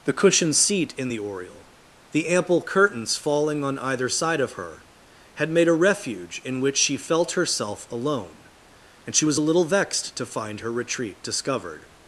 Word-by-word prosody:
The - - -1
cushioned 180 -6 +5
seat 190 -2 +4
in 130 -2 -4
the 120 -3 -5
oriel, 100 -3 -11 0.4
the 155 +1 0
ample 175 -1 +2
curtains 155 - +2
falling 150 -1 -1
on 135 0 -3
either 130 0 -2
side 165 +5 0
of - - -2
her, - - -13 0.5
had 150 +1 -2
made 170 +1 +4
a 170 - +6
refuge 175 - 0
in 130 0 -5
which 140 +1 0
she 140 - +5
felt 165 +4 -1
herself 130 - -2
alone, 120 - -6 0.6
and - - -9
she - - +6
was 155 0 +2
a - - +2
little 160 +4 +3
vexed 195 +4 0
to - - -5
find 105 -1 -8
her 115 +1 -6
retreat 120 0 -5
discovered. - - -4
150 Hz, 180 wpm, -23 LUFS, 120-170 Hz, 0.6 s, a